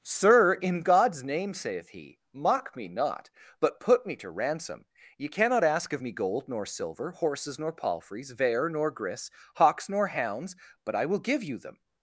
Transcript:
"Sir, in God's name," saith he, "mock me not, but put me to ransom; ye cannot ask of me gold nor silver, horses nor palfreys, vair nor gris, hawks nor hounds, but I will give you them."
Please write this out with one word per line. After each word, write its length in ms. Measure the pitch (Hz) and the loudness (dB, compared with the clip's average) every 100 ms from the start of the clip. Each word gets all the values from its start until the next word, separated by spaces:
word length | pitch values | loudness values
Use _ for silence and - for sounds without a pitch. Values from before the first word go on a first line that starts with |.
"Sir, 500 | - - 190 240 180 | -10 2 8 8 8
in 260 | 190 185 175 | 4 -2 0
God's 420 | 175 180 233 156 | 4 6 6 0
name," 300 | 131 151 202 | -6 -4 -4
saith 360 | 180 113 90 - | -6 -6 -6 -10
he, 300 | 95 71 - _ | -18 -18 -20 _
"mock 420 | 135 160 202 - | -2 0 0 -4
me 120 | 131 95 | -12 -10
not, 420 | 90 135 - - _ - _ | -4 -4 -4 -12 _ -20 _
but 200 | 156 - | 0 0
put 260 | - 247 | 4 4
me 100 | 220 | 2
to 160 | 131 95 | -10 -8
ransom; 540 | 82 127 160 - 62 _ _ - _ | -4 -4 -4 -8 -14 _ _ -20 _
ye 100 | 143 | -10
cannot 360 | - 233 247 | 0 2 4
ask 300 | 160 160 - | 4 2 -2
of 100 | 139 | -6
me 100 | 123 | -6
gold 340 | 104 98 113 135 | -4 -2 -2 -4
nor 180 | 117 | -8
silver, 460 | 95 - 87 80 151 | -8 -6 -8 -6 -10
horses 480 | 180 165 139 147 135 | -2 -2 -2 -8 -6
nor 140 | 156 | -8
palfreys, 580 | 160 113 85 - 104 135 | -4 -4 -4 -6 -12 -12
vair 380 | 120 127 117 160 | 0 2 2 -2
nor 220 | 156 156 | -2 -4
gris, 380 | 127 98 117 - - - - | -2 -8 -6 -14 -18 -20 4
hawks 320 | 156 - - | 6 6 -4
nor 180 | 202 196 | -2 -2
hounds, 480 | 147 117 107 185 - - _ | -2 -4 -4 -8 -14 -20 _
but 100 | - | -4
I 100 | 104 | -2
will 140 | 139 196 | 0 -2
give 240 | - 277 | -2 -2
you 160 | 180 110 | -4 -8
them." 200 | - 53 _ _ | -10 -18 _ _